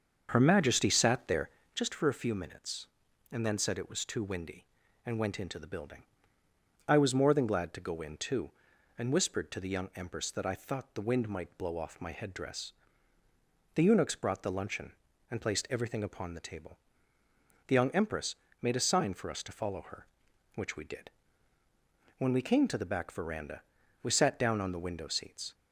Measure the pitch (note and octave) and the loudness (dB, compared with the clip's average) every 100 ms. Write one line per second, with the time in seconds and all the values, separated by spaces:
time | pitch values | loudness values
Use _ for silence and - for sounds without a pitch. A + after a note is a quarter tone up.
0 | _ _ - A#2+ C#3 G3+ C3+ - G#2+ - | _ _ 2 6 8 8 6 4 4 4
1 | A#2 B2+ - E2 - _ _ - A#3 - | 4 2 0 0 0 _ _ -6 -6 0
2 | D3+ B2+ A#2+ G#2 E2 - - - - _ | 0 0 -2 -2 -6 -10 -10 -10 -12 _
3 | _ _ _ B2 A2+ G#2 - F#2+ - - | _ _ _ -2 0 0 -2 -2 -6 -8
4 | - B2 G2 F#2 D#2+ - _ _ _ _ | -4 -4 -4 -4 -6 -14 _ _ _ _
5 | - A2+ A2 F#2+ F2 F2 D#2 F2+ D2+ D#2 | -6 -2 -2 -2 -8 -8 -8 -10 -10 -16
6 | - _ _ _ _ _ _ _ - D3 | -20 _ _ _ _ _ _ _ 4 6
7 | C#3 C3 C#3 D3 A#2 G2 E2+ - F2+ E2 | 6 6 6 6 4 2 0 -6 -6 -6
8 | D#2 D#2+ - B2+ D2+ _ _ _ _ - | -6 -8 -4 -2 -4 _ _ _ _ -6
9 | A#2+ D#3+ - - D#2+ - F#2+ F#2+ F#2+ - | 0 2 2 -2 -6 -8 -2 -2 -4 -8
10 | F2+ D#2+ - - G2 - - C3+ - - | -8 -6 -6 -4 -4 -4 -6 -6 -6 -6
11 | G#2 B2+ A2 F#2+ E2+ - F2+ E2+ D#2 - | 0 0 0 -4 -8 -6 -4 -4 -6 -8
12 | E2+ - G#2 F#2 E2 - - _ _ _ | -10 -8 -10 -8 -10 -10 -12 _ _ _
13 | _ _ _ _ _ _ _ - F3 A3 | _ _ _ _ _ _ _ 2 6 6
14 | C3 - G#2 F#2 G#2 F#2+ G2+ - C#2 _ | 4 -2 -2 -2 -2 -2 -4 -6 -10 _
15 | _ _ _ A#2 A#2 G2+ - A#2+ A#2+ A2+ | _ _ _ -4 -2 -2 -2 -4 -2 -4
16 | G#2 - F2 E2+ - E2 D2+ - _ _ | -6 -6 -10 -8 -12 -12 -14 -20 _ _
17 | _ _ _ _ _ _ - B2+ B2+ F3 | _ _ _ _ _ _ 2 4 4 2
18 | G#3+ D#2+ - - _ _ B2 B2 - F#3 | 0 -2 -4 -10 _ _ -2 0 2 2
19 | B2 F2+ F2+ D2 - - G#2 F#2 - - | 2 -4 -8 -8 -10 -6 -4 -4 -10 -16
20 | - _ _ _ _ - G2 - D2+ - | -18 _ _ _ _ -8 -6 -8 -10 -12
21 | - _ _ _ _ _ _ _ _ _ | -12 _ _ _ _ _ _ _ _ _
22 | _ _ C3 B2+ - C4 C4 A#2 F2+ F#2+ | _ _ 2 2 4 4 4 0 -2 -2
23 | - - E2 D#2 D2 D2+ _ _ _ _ | -2 -6 -4 -6 -8 -12 _ _ _ _
24 | B2 - C#3+ - A#2 G#2+ F#2+ F2 F2+ E2+ | -2 4 2 2 0 2 -2 -2 -6 -6
25 | D2+ - - - - _ _ | -6 -6 -8 -14 -14 _ _